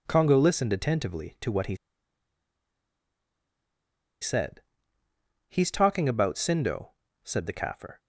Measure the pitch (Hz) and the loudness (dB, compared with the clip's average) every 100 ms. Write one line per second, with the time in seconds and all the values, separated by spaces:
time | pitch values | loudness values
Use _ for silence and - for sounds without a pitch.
0 | - 160 156 139 156 - 117 98 - 160 | 2 2 6 6 6 2 -2 0 0 -2
1 | 98 85 80 _ - 98 95 95 _ _ | -2 -8 -10 _ -2 -2 -2 -6 _ _
2 | _ _ _ _ _ _ _ _ _ _ | _ _ _ _ _ _ _ _ _ _
3 | _ _ _ _ _ _ _ _ _ _ | _ _ _ _ _ _ _ _ _ _
4 | _ _ - 123 76 - _ _ _ _ | _ _ -4 -4 -4 -10 _ _ _ _
5 | _ _ _ _ _ - 180 - 196 185 | _ _ _ _ _ -2 -2 2 2 2
6 | 147 110 98 - - 170 110 - - _ | -2 2 0 0 -2 0 0 -4 -10 _
7 | _ _ - - 85 - - - - - | _ _ -6 -6 -6 -6 -8 -8 -16 -20